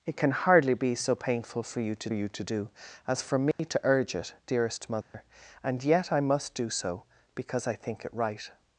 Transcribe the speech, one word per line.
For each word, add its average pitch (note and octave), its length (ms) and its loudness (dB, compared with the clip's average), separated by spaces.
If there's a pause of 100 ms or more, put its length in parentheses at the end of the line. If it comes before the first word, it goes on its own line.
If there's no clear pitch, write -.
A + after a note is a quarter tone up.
"It - 140 -6
can C#3+ 140 4
hardly D3 420 6
be B2 220 0
so - 180 0
painful A#2 480 -2
for - 180 -6
you A2 160 -2
to - 160 -8
you G#2 160 0
to - 140 -6
do G#2+ 260 -2 (380)
as B2+ 160 -2
for C3+ 160 0
me D3 280 0
to - 180 0
urge C3 300 2
it, E2 200 -6 (120)
dearest A#2 420 -2
mother; A2 340 -6 (400)
and B2+ 200 -2
yet D#3+ 280 2
I D#3 80 4
must C#3 360 0
do A#2 140 -2
so... F#2+ 360 -4 (320)
because B2+ 320 -4
I A2 80 -2
think - 280 -8
it - 80 -8
right. A2 380 -4 (280)